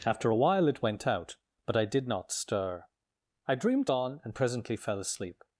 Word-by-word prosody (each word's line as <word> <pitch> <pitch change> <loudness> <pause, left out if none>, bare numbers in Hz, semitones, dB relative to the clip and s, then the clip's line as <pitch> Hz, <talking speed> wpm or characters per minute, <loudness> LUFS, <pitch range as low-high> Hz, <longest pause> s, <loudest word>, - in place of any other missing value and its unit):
After 115 +1 +2
a 110 - +4
while 180 - +5
it 135 -2 +1
went 110 -3 -1
out, - - -1 0.3
but 120 - -1
I 110 - +5
did 130 +5 0
not 110 -7 -4
stir. 95 -3 -2 0.6
I 135 - +3
dreamed 255 - +2
on 130 +2 0
and 110 -1 -10
presently 120 -3 -1
fell 105 -2 -4
asleep. 95 -2 -5
115 Hz, 195 wpm, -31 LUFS, 105-135 Hz, 0.6 s, while